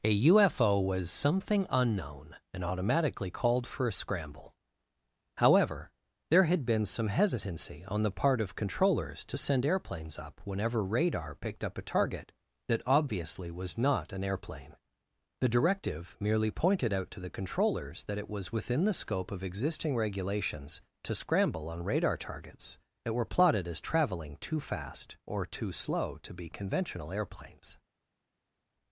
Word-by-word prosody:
A 110 Hz, -, +3 dB
U 140 Hz, -, +7 dB
F 200 Hz, -8 st, +5 dB
O 100 Hz, -4 st, +5 dB
was 95 Hz, -2 st, 0 dB
something 190 Hz, +6 st, +3 dB
unknown 85 Hz, -, -1 dB, 0.2 s
and 90 Hz, -2 st, -4 dB
automatically 100 Hz, -, 0 dB
called 120 Hz, +4 st, +1 dB
for 130 Hz, -, -2 dB
a 115 Hz, -, -1 dB
scramble. 80 Hz, -7 st, -4 dB, 0.8 s
However, -, -, +4 dB, 0.4 s
there 185 Hz, +3 st, +8 dB
had 165 Hz, -4 st, +1 dB
been 110 Hz, -3 st, +2 dB
some 110 Hz, +3 st, +1 dB
hesitancy 100 Hz, -, 0 dB
on 105 Hz, +1 st, -1 dB
the 105 Hz, -, +2 dB
part 130 Hz, +4 st, +2 dB
of 100 Hz, -3 st, -4 dB
controllers 185 Hz, -, 0 dB
to -, -, -4 dB
send 135 Hz, -3 st, +4 dB
airplanes 85 Hz, -, -2 dB
up -, -, -11 dB
whenever 105 Hz, +3 st, -1 dB
radar 95 Hz, -, 0 dB
picked -, -, -7 dB
up -, -, -4 dB
a -, -, -6 dB
target -, -, -1 dB, 0.3 s
that 115 Hz, -, +1 dB
obviously 100 Hz, -, +1 dB
was 90 Hz, +2 st, -4 dB
not 135 Hz, 0 st, +1 dB
an 95 Hz, -1 st, -5 dB
airplane. 95 Hz, -1 st, -6 dB, 0.6 s
The 125 Hz, -3 st, +1 dB
directive 120 Hz, -, 0 dB
merely 110 Hz, +1 st, +2 dB
pointed 170 Hz, -, +1 dB
out 95 Hz, -1 st, -2 dB
to -, -, -8 dB
the 90 Hz, 0 st, -7 dB
controllers 95 Hz, 0 st, -2 dB
that 105 Hz, -, -4 dB
it 105 Hz, -, -6 dB
was 100 Hz, -3 st, -4 dB
within 125 Hz, -, 0 dB
the 210 Hz, -2 st, +2 dB
scope 95 Hz, -, +1 dB
of 95 Hz, -2 st, -6 dB
existing 135 Hz, -, -1 dB
regulations 100 Hz, -8 st, -2 dB, 0.2 s
to -, -, -1 dB
scramble 80 Hz, 0 st, +1 dB
on 85 Hz, +1 st, -6 dB
radar -, -, +1 dB
targets -, -, -4 dB, 0.2 s
that 115 Hz, -, -2 dB
were 120 Hz, 0 st, 0 dB
plotted 155 Hz, -, +3 dB
as 85 Hz, -1 st, -1 dB
traveling 90 Hz, -, -1 dB
too 155 Hz, -, -2 dB
fast 140 Hz, -, -6 dB
or -, -, -3 dB
too -, -, -2 dB
slow -, -, -1 dB
to -, -, -5 dB
be 85 Hz, -2 st, -9 dB
conventional 95 Hz, -, -4 dB
airplanes. 105 Hz, 0 st, -6 dB
105 Hz, 160 wpm, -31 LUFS, 90-135 Hz, 0.8 s, there